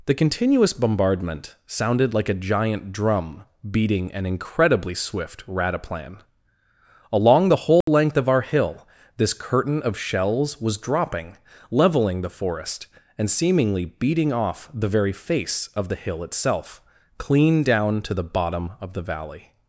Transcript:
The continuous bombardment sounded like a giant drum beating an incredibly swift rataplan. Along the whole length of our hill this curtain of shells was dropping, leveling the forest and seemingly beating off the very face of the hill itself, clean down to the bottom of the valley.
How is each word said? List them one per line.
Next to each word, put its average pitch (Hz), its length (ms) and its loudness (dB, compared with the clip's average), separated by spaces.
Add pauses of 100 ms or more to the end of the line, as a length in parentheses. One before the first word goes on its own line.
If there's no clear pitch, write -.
The 139 80 2
continuous 233 580 4
bombardment 95 840 0 (100)
sounded 123 440 0
like 107 160 0
a 107 60 0
giant 101 580 -2
drum 101 520 -2 (260)
beating 101 440 0
an 95 120 -4
incredibly 92 720 0
swift - 500 -6
rataplan. 90 760 -4 (920)
Along 127 380 6
the 156 160 4
whole 165 260 4
length 151 240 4
of 131 140 2
our 131 120 4
hill 110 440 -2 (320)
this 110 160 2
curtain 143 480 -2
of 110 180 -4
shells 113 600 -2
was 110 160 -2
dropping, 107 580 -4 (340)
leveling 117 520 2
the 90 80 -6
forest - 580 -8 (300)
and 107 120 -2
seemingly 120 540 2
beating 151 480 -2
off 110 420 -4
the 110 140 -2
very 101 240 2
face - 640 -4
of 95 140 -4
the 101 60 -2
hill 85 280 -8
itself, - 580 -4 (360)
clean 156 440 2
down 107 400 0
to 104 120 -6
the 90 100 -2
bottom 87 560 -4
of 95 140 -14
the 98 80 -6
valley. 78 500 -10 (160)